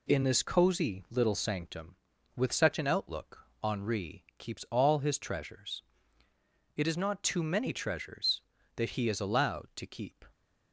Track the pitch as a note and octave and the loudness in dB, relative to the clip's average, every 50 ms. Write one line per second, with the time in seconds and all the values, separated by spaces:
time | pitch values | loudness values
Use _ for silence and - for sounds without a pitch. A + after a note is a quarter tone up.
0 | _ - C#3+ C#3 C3+ C3 B2 - - - - F3 F3 F#3 F3 - E3+ A#2 F#2+ G2+ | _ 4 2 4 4 4 2 2 0 2 4 6 6 6 4 2 0 -2 -2 -4
1 | - _ A#2 B2 A#2+ A2 G2+ - - A#2+ G2+ F2+ E2+ - - E2+ D#2+ D#2+ F2 _ | -10 _ 0 2 2 2 2 0 -2 -2 -2 -4 -6 -8 -10 -10 -10 -12 -18 _
2 | _ _ _ _ _ _ _ A#2+ B2+ B2+ - - E3 D#3+ - - D3 C#3 D#3+ F#3+ | _ _ _ _ _ _ _ -2 0 0 4 4 4 4 4 2 0 0 0 0
3 | - - C#3+ - - _ - - - _ _ _ - G#2+ G#2+ G2 G2 G#2+ A#2 G#2 | 0 -4 -8 -8 -8 _ -20 -20 -20 _ _ _ -2 -2 -2 -2 -2 -2 -2 -2
4 | F2+ D#2 - - _ - _ _ - A#2+ A2 - - _ A#2+ B2 C3 D3 D#3 D3 | -2 -6 -10 -16 _ -20 _ _ -10 -10 -10 -10 -8 _ 2 4 4 4 4 4
5 | C3+ D3 C#3 - - - G2 D#2+ D2+ - - - G2+ - - - _ _ _ _ | 2 -2 -2 -2 -4 -4 -4 -4 -4 -8 -14 -14 -12 -12 -12 -12 _ _ _ _
6 | _ _ _ _ _ _ _ _ _ _ _ _ _ _ _ - D3 D#3+ D#3 E3 | _ _ _ _ _ _ _ _ _ _ _ _ _ _ _ -2 -2 -2 0 -2
7 | F#3+ G3+ G3+ - - - - F3 D#3+ D#3 E3 G#3 C4 - - - - G#2+ F2+ D#2 | -2 -2 -4 -2 -4 -2 0 0 0 0 0 0 -2 -2 -4 -4 -2 -2 -4 -4
8 | - - - - - - - - _ _ _ _ _ _ _ - A#2 A2+ - - | -6 -10 -10 -2 0 0 0 0 _ _ _ _ _ _ _ -2 -2 0 0 0
9 | A#2+ A2+ G#2 - G#2 F#2+ G#2+ B2+ C#3+ A#2+ F2 D#2 - - _ - F#2+ - - - | 0 0 0 0 -2 2 2 2 2 2 0 -4 -8 -12 _ -12 -12 -12 -8 -10
10 | G#2+ - _ _ - - _ _ _ _ _ _ _ _ | -10 -10 _ _ -20 -20 _ _ _ _ _ _ _ _